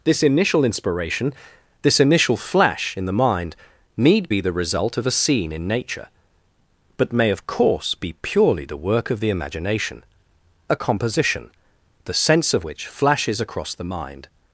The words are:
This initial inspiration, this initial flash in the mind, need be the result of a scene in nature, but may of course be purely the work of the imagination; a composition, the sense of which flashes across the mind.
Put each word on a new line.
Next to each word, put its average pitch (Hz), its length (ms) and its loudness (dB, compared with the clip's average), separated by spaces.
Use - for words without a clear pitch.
This 156 200 2
initial 151 420 4
inspiration, 95 680 -2
this - 180 2
initial 139 380 4
flash - 600 0
in 95 80 -4
the 92 80 -2
mind, 98 420 0
need 180 340 4
be 101 140 0
the 90 120 -2
result 87 440 -2
of 117 100 -2
a 85 40 2
scene 92 420 0
in 80 140 -6
nature, - 420 -4
but - 160 -2
may 117 180 2
of 95 160 -2
course - 480 0
be 87 280 -8
purely 131 420 2
the 76 120 -10
work 98 340 -2
of 113 100 -2
the 110 100 0
imagination; 85 720 -4
a 151 60 2
composition, 113 760 -2
the 90 100 -8
sense - 400 2
of 92 100 0
which 78 260 -10
flashes 135 540 0
across - 340 -8
the 87 100 -10
mind. 71 440 -8